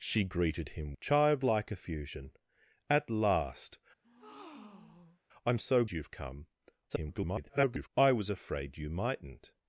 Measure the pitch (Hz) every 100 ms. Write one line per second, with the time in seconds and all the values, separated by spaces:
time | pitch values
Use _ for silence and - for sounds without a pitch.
0 | - 113 95 87 85 78 78 - 73 69
1 | - 147 151 143 131 107 - 98 - 78
2 | 71 73 69 _ _ _ _ _ _ 147
3 | - 110 107 87 69 - - - _ _
4 | _ _ 427 - 349 294 214 190 165 170
5 | 170 _ _ - - 120 - 127 113 82
6 | 73 - 69 69 - _ - _ _ 85
7 | 78 - 85 98 - - 135 120 - -
8 | 139 123 98 98 - 73 71 71 76 87
9 | 117 135 69 62 - _